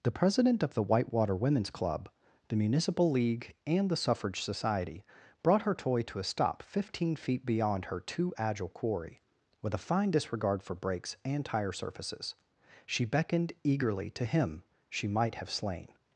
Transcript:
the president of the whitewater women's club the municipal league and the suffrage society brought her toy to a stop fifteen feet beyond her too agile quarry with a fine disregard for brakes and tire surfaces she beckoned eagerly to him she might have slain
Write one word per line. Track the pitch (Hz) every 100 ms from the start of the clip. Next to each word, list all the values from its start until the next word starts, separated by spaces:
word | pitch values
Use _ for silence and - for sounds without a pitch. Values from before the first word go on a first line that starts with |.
the | 123
president | - 180 202 247 233
of | 147
the | -
whitewater | 101 113 - 113 104
women's | 92 127 143 98
club | - 92 73 - _ _ _ _
the |
municipal | 110 107 139 - 180 175
league | 131 120 117 - - -
and | 175 196
the |
suffrage | 170 - 120 101 95
society | - 101 117 101 87 85 - - - _
brought | 160 208
her | 214
toy | - 135 120
to | 117 101
a |
stop | 92 - 117 -
fifteen | - 202 - - 170
feet | 156 - 127
beyond | 127 110 107 98
her | 90 90
too | - - 180
agile | - 110 101 87
quarry | - 117 98 82 - _ _ _ _
with | 107
a | -
fine | - 180 202
disregard | 156 - 113 104 101
for | -
brakes | 90 95 90 - - 131
and | 143
tire | 139 110 101
surfaces | - 92 - - - - - _ _ _ - -
she | -
beckoned | 117 143 160 170 170 -
eagerly | 147 139 123 98 92
to | -
him | 117 160 101 78 _ _ _
she | - 107
might | 107 117
have | - 85
slain | - 104 85 85 - _